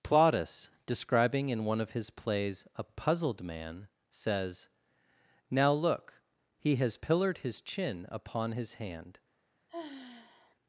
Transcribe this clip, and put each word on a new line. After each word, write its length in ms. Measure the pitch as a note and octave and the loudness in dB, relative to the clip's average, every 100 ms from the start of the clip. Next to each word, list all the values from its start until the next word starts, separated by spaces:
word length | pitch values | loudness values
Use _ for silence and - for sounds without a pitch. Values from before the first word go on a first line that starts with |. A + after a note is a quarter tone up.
Plautus, 680 | - D3+ D#3+ A#2 D#2+ - - _ - | 6 6 8 4 -2 -8 -14 _ -6
describing 600 | A#2+ - A#2+ A#2+ C3+ C#3 | -4 4 4 6 2 0
in 140 | A2+ | 0
one 160 | G#2+ A2 | 0 0
of 120 | A2 | 0
his 180 | A#2+ G#2+ | -4 -6
plays 580 | - - G#2 G2+ G2 - | -8 -2 0 0 -4 -10
a 80 | - | -12
puzzled 600 | - - - E3+ D#3+ G#2 | -10 -2 0 0 0 -4
man, 440 | F2+ E2 D#2+ F2 G2+ _ _ | -8 -8 -8 -12 -16 _ _
says, 580 | - - G2+ F#2 F2+ - _ _ _ _ _ _ _ _ | -6 -2 0 -2 -6 -16 _ _ _ _ _ _ _ _
"Now 220 | C3 C#3 | 2 4
look, 420 | D3 E3 - - - _ _ _ _ | 4 2 0 -4 -20 _ _ _ _
he 200 | D3+ C3 | 0 2
has 200 | B2+ | 2
pillared 440 | - - E3+ F#3+ F3 | -2 0 2 2 -2
his 200 | B2+ G#2+ | -6 -8
chin 460 | - - E3+ F2+ F2+ | -10 -4 -4 -6 -8
upon 440 | A2 - A2+ A2+ | -12 -6 -4 -2
his 220 | A#2 A2+ | -4 -6
hand." 440 | - G#2 E2 F2 - _ _ _ _ _ E4+ D4+ C4+ B3+ A#3+ A3+ - _ _ | -8 -8 -8 -12 -20 _ _ _ _ _ -12 -10 -14 -16 -20 -20 -20 _ _